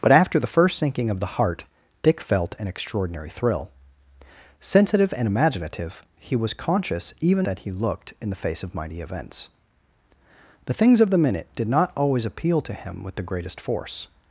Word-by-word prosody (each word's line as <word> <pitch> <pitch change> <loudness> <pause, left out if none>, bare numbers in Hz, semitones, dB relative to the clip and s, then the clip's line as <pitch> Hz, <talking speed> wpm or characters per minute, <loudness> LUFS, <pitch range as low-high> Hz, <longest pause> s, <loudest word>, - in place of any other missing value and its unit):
But - - +5
after 180 - +7
the - - -2
first 175 +2 +4
sinking 130 -6 -1
of 100 -3 -2
the 95 -3 -5
heart - - 0 0.4
Dick 160 +1 +5
felt 95 -5 -1
an 105 - -7
extraordinary 90 -4 -5
thrill. - - -2 0.9
Sensitive 200 0 +5
and 120 -2 -1
imaginative, 95 - -1 0.2
he - - -4
was 115 -3 0
conscious 165 - -1
even 185 +3 +3
that 95 - -4
he 100 - -8
looked 95 -1 -4
in 105 -3 -5
the 95 - -9
face 80 +4 -3
of 90 - -11
mighty 80 +2 -8
events. 80 - -7 1.2
The 125 - -2
things 235 - +7
of 220 -3 +6
the 185 - +4
minute 150 -5 +1
did 115 -2 -3
not 175 +8 +3
always 140 -4 +1
appeal 165 - 0
to - - -7
him 95 +2 -11
with 95 - -10
the 90 -4 -7
greatest 90 -1 -6
force. - - -5
115 Hz, 185 wpm, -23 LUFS, -, 1.2 s, after